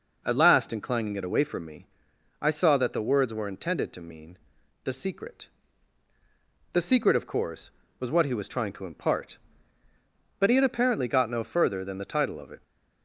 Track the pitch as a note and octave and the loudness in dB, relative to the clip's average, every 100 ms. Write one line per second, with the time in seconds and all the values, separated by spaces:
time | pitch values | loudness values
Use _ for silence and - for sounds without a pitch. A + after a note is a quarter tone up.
0 | _ _ - A#2+ E3 C#3+ - A2 - A#2+ | _ _ -4 4 6 6 2 -6 -2 -2
1 | G#2+ G2+ F2+ A2+ D3 G2+ E2 D2+ - _ | -2 -4 0 0 0 -4 -8 -14 -20 _
2 | _ _ _ _ D3 D#3 E3+ C#3 B2 A#2+ | _ _ _ _ -2 2 4 4 2 0
3 | A2 C#3 B2+ A2 G2+ F#2+ E3 F3 G2+ - | 0 2 2 -2 -6 -6 -4 -4 -4 -8
4 | E2+ D#2+ D#2 F2+ _ _ _ _ - B2+ | -14 -14 -16 -18 _ _ _ _ -8 -6
5 | G3 - - - - _ _ _ _ _ | -8 -8 -14 -14 -20 _ _ _ _ _
6 | _ _ _ _ _ _ _ F3 - B3+ | _ _ _ _ _ _ _ -2 2 2
7 | G3+ B2+ - C3 F2 E2 - _ _ _ | 4 2 0 -4 -2 -6 -14 _ _ _
8 | A#2+ E3 C#3+ A2+ G2+ C3 G#2+ - F#2 - | -2 0 2 -2 -4 -4 -4 -4 -12 -4
9 | D#3+ G2 - - _ _ _ _ _ _ | -2 -2 -4 -20 _ _ _ _ _ _
10 | _ _ _ _ G3 B3+ C4 - B3+ F#3+ | _ _ _ _ 4 4 2 2 0 0
11 | B2 C3+ A2+ A#2 A2 E3+ D3 F#2+ F#2+ F#2+ | 2 2 2 -2 -2 2 2 0 -4 -6
12 | G2 D3+ B2 D#2 C#2 C#2+ _ _ _ _ | -4 -2 -2 -4 -12 -16 _ _ _ _